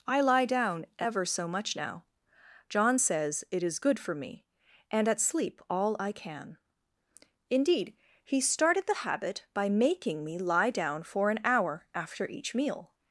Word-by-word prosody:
I 265 +2 +3
lie 255 -1 +5
down 235 -10 0
ever 210 -5 -1
so 175 -1 -1
much 190 +5 -3
now. - - -7 0.6
John 235 +5 +4
says 155 -11 +2
it 180 -1 -2
is 170 -3 -1
good 280 - +2
for - - -5
me, - - -11 0.5
and 220 0 +2
at 215 -2 +2
sleep 325 +8 +1
all 205 +4 0
I 200 +1 -3
can. - - -13 0.9
Indeed, 275 +7 +2 0.3
he 270 -2 0
started 330 +8 +4
the 420 - +2
habit - - -4
by 200 0 0
making 215 - +1
me 160 +2 -7
lie 180 +5 +3
down 155 - -3
for 200 +4 0
an 220 - -1
hour 245 0 +2
after - - -5
each 285 -6 -7
meal. 275 +3 -3
215 Hz, 165 wpm, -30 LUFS, 180-260 Hz, 0.9 s, lie